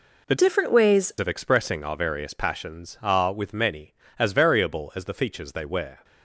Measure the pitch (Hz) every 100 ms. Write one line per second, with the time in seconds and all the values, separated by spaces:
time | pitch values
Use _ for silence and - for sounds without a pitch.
0 | _ _ _ 247 370 403 349 233 214 202
1 | 185 - 92 - - 123 - 80 73 76
2 | 82 73 73 - 87 82 82 80 87 -
3 | 104 95 90 104 101 107 113 78 76 _
4 | _ - 113 98 165 123 87 78 73 95
5 | 92 - 123 - 73 82 73 90 71 67
6 | _ _